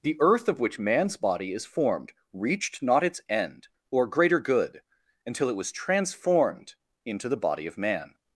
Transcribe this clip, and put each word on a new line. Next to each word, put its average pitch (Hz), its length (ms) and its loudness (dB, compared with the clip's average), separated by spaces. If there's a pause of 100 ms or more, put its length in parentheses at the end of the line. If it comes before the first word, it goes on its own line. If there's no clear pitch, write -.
The 156 160 -2
earth 202 300 4
of 180 100 -2
which - 200 0
man's 127 360 2
body 95 380 -2
is 104 120 -8
formed 101 480 -2 (200)
reached 123 480 -4
not 135 220 4
its 175 260 -4
end, 85 380 -4 (240)
or 127 160 2
greater 170 320 4
good, 107 420 0 (460)
until 123 200 -2
it 120 80 -2
was 95 160 -6
transformed 180 1000 0 (320)
into 113 240 -6
the 127 80 -2
body 78 300 -4
of 82 100 -10
man. 98 380 -6 (200)